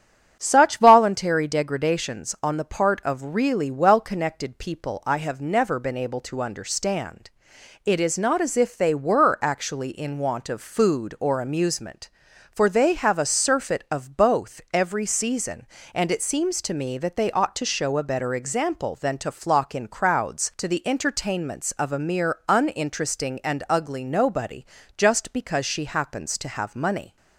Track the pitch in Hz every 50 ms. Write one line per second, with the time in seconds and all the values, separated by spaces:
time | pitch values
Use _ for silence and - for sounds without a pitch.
0 | _ _ _ _ _ _ _ _ - - - 269 302 - - - 226 233 226 233
1 | 220 202 196 - 180 180 165 160 156 151 156 151 147 143 143 139 147 156 170 160
2 | - - 120 107 - - - _ - 151 151 156 151 _ - - 196 196 196 -
3 | - 139 135 131 135 139 160 214 262 277 262 196 151 135 131 131 165 185 214 226
4 | 220 - 202 175 165 160 - _ 143 131 127 _ - 180 160 - - 139 101 95
5 | _ 123 139 151 156 156 131 135 139 151 190 233 254 - 147 123 123 139 127 127
6 | 127 117 123 123 - - 131 127 123 117 104 98 98 - - - - 196 196 170
7 | 123 85 - - - - _ _ _ _ - - - - - _ _ 208 190 165
8 | 170 165 160 185 202 240 311 359 349 262 - 240 240 233 - - 185 160 156 143
9 | 135 156 202 269 311 220 - - - 147 143 - - - 151 135 131 131 - -
10 | 151 143 143 143 139 135 120 117 - - 123 110 - - - - 226 196 156 127
11 | 113 104 - _ - 147 135 131 123 131 147 165 175 175 160 - 113 92 - _
12 | - - _ _ _ _ _ - - _ _ - 214 202 180 226 262 339 349 -
13 | - 220 190 165 147 - - - - - 262 269 - - 175 - - _ 156 139
14 | 127 131 139 - 208 240 247 143 92 - - - - _ - 180 190 175 202 214
15 | 214 202 - - 220 233 254 240 - - 85 - - _ - - - - - -
16 | 180 170 180 - - - - 285 339 370 349 - - - 185 147 135 127 127 127
17 | 156 175 - - 220 208 - 180 196 - _ - 254 - - - 151 139 139 147
18 | 151 139 135 127 127 123 127 127 123 139 139 233 294 349 320 - - 110 85 -
19 | - 139 135 131 - - - - - 165 156 143 135 _ - 131 120 - - -
20 | 196 185 170 135 110 76 60 - - - _ - - 175 180 - _ - 262 269
21 | - 285 - - - 202 190 180 165 139 110 - - - - - 147 135 143 139
22 | 147 165 180 185 170 165 - _ _ - 190 226 285 311 - - 151 147 - -
23 | 156 - - - 147 131 131 - - 151 147 139 - - 160 165 160 143 135 131
24 | 131 131 147 190 247 269 180 139 120 - - 67 - _ - - - _ _ -
25 | 196 208 226 - - - - 247 - - 160 143 131 - - - 151 139 - 160
26 | 143 - - 104 80 - - - - 135 - - 104 104 - 120 147 185 202 151
27 | - - _ _ _ _ _